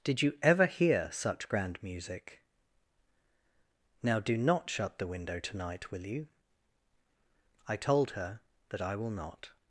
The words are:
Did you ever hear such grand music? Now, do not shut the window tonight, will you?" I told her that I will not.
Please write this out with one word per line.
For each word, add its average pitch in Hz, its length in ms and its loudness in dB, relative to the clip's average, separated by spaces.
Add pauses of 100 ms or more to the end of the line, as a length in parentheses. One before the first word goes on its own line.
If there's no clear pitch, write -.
Did 135 200 0
you 143 180 2
ever 175 240 8
hear 143 460 4
such - 360 -4
grand 95 360 -2
music? 90 580 -10 (1600)
Now, 113 180 2
do 113 160 2
not 147 340 2
shut - 280 -4
the 95 80 -4
window 87 340 -6
tonight, 90 520 -8
will 92 160 -8
you?" 147 200 -6 (1400)
I 107 100 0
told 143 340 4
her 98 300 -6 (280)
that 95 120 -6
I 92 140 -2
will 110 160 -4
not. 85 400 -8 (180)